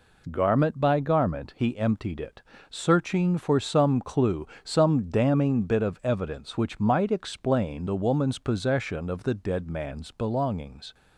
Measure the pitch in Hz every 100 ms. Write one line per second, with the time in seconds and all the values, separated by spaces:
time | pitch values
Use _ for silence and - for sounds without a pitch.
0 | _ _ - 87 95 120 156 143 143 147
1 | 143 160 120 73 - - 120 107 113 107
2 | 104 76 - - _ - - - - 170
3 | - 185 180 175 - 143 - 156 143 131
4 | - - 120 82 - - - - 160 147
5 | 92 107 131 143 139 127 92 110 107 85
6 | 127 107 85 71 69 - 113 - 104 139
7 | 202 202 - - 131 131 87 73 90 98
8 | 107 143 135 123 - 107 127 135 - 82
9 | 87 90 131 107 101 92 85 80 73 76
10 | - - 113 120 139 92 69 65 - -
11 | _